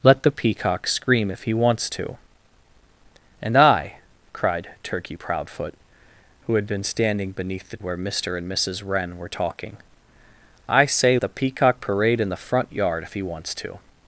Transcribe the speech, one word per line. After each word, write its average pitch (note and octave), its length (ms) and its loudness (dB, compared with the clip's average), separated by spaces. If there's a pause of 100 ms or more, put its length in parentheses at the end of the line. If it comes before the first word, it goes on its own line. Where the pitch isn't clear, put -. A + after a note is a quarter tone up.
Let C3+ 200 8
the - 80 6
Peacock - 560 -2
scream A2+ 420 0
if F#2 140 -10
he A2+ 100 0
wants A#2 380 2
to!" - 260 -6 (1300)
"And A#2 160 0
I" B2 380 6 (380)
cried F2 360 -2 (120)
Turkey - 360 -8
Proudfoot, D#2+ 580 -6 (720)
who A#2 80 2
had G#2 100 2
been G2+ 180 -4
standing G2+ 500 -2
beneath F#2 360 -8
the G2+ 140 -12
where F2+ 180 -6
Mister F#2 400 -4
and F2 100 -6
Missus F#2 380 -4
Wren F#2 320 -2
were F2 140 -10
talking - 480 -6 (920)
"I C3+ 160 4
say, B2+ 380 4
the - 80 -2
Peacock C3 500 2
parade G#2+ 400 2
in G2+ 120 0
the F2 140 -8
front - 280 -2
yard E2+ 320 -2
if - 80 -18
he G2 100 -4
wants E2+ 320 -8
to. - 240 -12 (280)